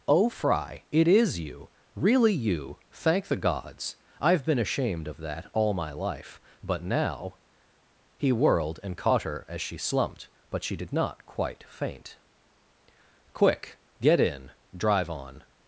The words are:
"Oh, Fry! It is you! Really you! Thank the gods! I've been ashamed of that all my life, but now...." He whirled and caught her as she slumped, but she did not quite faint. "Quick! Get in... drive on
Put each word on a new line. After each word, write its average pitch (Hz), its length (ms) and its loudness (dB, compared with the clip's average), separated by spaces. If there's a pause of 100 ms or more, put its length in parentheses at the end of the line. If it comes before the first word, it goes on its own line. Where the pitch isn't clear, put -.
"Oh, 180 220 6
Fry! 76 640 -2
It 156 160 4
is 180 320 4
you! 76 300 -8 (260)
Really 220 380 4
you! 87 460 -2 (120)
Thank 180 360 0
the - 80 0
gods! 80 640 -4 (220)
I've 151 260 2
been 143 140 2
ashamed 101 480 -2
of 76 100 -8
that 78 360 -8
all 107 200 2
my 80 180 -4
life, 76 500 -8 (220)
but 87 200 -2
now...." 95 540 -4 (800)
He 135 140 2
whirled 98 520 2
and 92 140 -6
caught - 260 2
her 73 240 -6
as 85 140 -8
she - 160 -8
slumped, - 520 -4 (200)
but 92 140 -4
she - 120 -6
did 87 180 -8
not 143 320 -4
quite - 420 -6
faint. - 500 -10 (1160)
"Quick! - 460 2 (200)
Get 151 200 4
in... 71 320 0 (240)
drive 95 340 2
on 67 340 -10 (240)